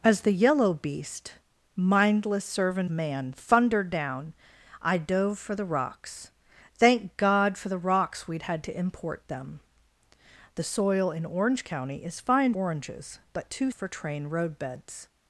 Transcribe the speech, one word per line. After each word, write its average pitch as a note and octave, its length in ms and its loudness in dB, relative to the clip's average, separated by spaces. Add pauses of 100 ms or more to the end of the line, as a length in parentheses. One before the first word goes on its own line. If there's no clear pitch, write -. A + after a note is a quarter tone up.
As A3 180 6
the G#3 120 4
yellow A3+ 400 4
beast, D3 600 -8 (420)
mindless G3+ 680 4
servant F#3 460 0
man, C#3+ 420 -4
thundered A3+ 580 4
down, D3 440 -4 (480)
I F3+ 160 2
dove F#3+ 400 0
for - 180 -6
the G3+ 80 -4
rocks. - 680 -6 (480)
Thank A#3 380 4
God G3+ 400 2
for - 140 -8
the F#3+ 80 -2
rocks F#3 500 0
we'd E3 140 -6
had D#3+ 220 -4
to - 140 -8
import F3 500 -4
them: C#3 320 -10 (960)
the E3 80 -4
soil F#3+ 460 2
in D#3+ 140 -4
Orange G#3+ 400 0
County C#3 400 -6
is - 160 -10
fine C4 340 4
oranges, F3 680 -6 (120)
but - 180 -8
too C4 240 -2
for F#3+ 140 -8
train D3 400 -6
roadbeds. D3+ 800 -6 (220)